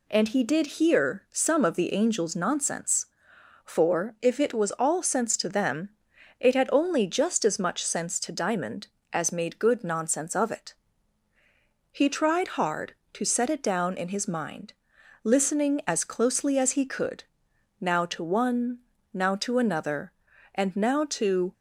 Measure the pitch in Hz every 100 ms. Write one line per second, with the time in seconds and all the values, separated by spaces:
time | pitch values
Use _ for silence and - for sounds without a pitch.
0 | _ 214 220 262 226 311 302 - 320 233
1 | 135 196 _ - - 320 180 165 175 190
2 | 226 220 165 170 185 294 - - - -
3 | - _ _ - - - - - 165 165
4 | 220 - 247 240 294 226 202 - 262 359
5 | - 269 233 - - 202 175 143 196 _
6 | _ _ - _ 254 262 262 262 349 311
7 | 185 - 254 - 220 190 180 - - 175
8 | 170 - - 170 175 233 110 170 - _
9 | _ 165 175 175 165 - 220 240 170 160
10 | 160 156 156 180 214 - - - _ _
11 | _ _ _ _ _ _ _ _ _ -
12 | 285 - 311 339 370 - 165 156 - _
13 | _ - 208 - 247 302 214 180 180 185
14 | 175 202 196 170 147 - 202 _ _ _
15 | - - 220 269 277 294 285 285 - 165
16 | - - 240 254 285 269 262 - 269 -
17 | - - _ _ _ _ _ _ 180 175
18 | 175 - 165 202 254 240 240 247 _ _
19 | _ 185 185 196 - 247 233 160 151 147
20 | 185 _ _ _ - - 196 196 220 285
21 | 302 - 202 185 180 _